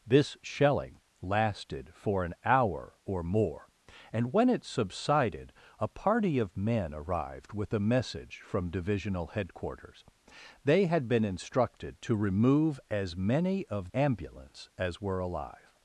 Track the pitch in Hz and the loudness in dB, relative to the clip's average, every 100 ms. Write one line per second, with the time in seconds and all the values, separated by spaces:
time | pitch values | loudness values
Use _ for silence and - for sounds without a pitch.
0 | - 135 143 - - - 143 123 67 - | 6 4 4 -6 -14 2 2 2 -2 -14
1 | _ _ 90 104 110 95 - 69 - - | _ _ -2 2 2 -2 -10 -10 -10 -6
2 | 113 98 85 - - 131 113 73 60 _ | -2 0 -2 -4 2 4 2 -2 -10 _
3 | - 92 85 107 95 69 - _ - - | -6 -4 0 0 0 -4 -18 _ -20 -20
4 | - 113 120 180 247 196 - - 98 - | -8 -4 0 2 2 2 -2 -4 -4 -4
5 | - 147 117 76 64 - - - 110 - | 0 2 2 -2 -14 -20 -20 -6 -6 -2
6 | 190 233 202 135 101 - 104 117 82 73 | 0 2 2 0 0 -2 0 0 -2 -8
7 | 82 85 69 67 - 104 104 110 104 127 | -4 -4 -4 -10 -10 -8 -2 0 2 2
8 | - - 62 - - 104 90 92 87 101 | 0 -10 -12 -18 -4 -4 -2 -4 -2 -2
9 | 104 90 80 110 92 - 78 65 - - | -2 -4 -4 -6 -6 -8 -10 -10 -16 -20
10 | - _ _ - - - 127 175 185 165 | -20 _ _ -20 -20 -4 2 4 4 2
11 | 117 120 107 92 - 135 117 _ 73 - | 2 2 2 -2 -2 0 0 _ -12 -10
12 | - 110 104 95 120 143 160 139 _ 107 | -2 2 2 4 6 6 2 -2 _ -4
13 | 95 87 95 139 180 190 - 104 92 127 | -2 -2 0 2 0 -2 -4 -6 -4 0
14 | 147 107 73 65 67 - - - 92 87 | 0 0 -6 -14 -20 -20 -20 -4 -4 -2
15 | 98 92 90 85 64 - - _ | -4 -2 -2 -4 -8 -12 -20 _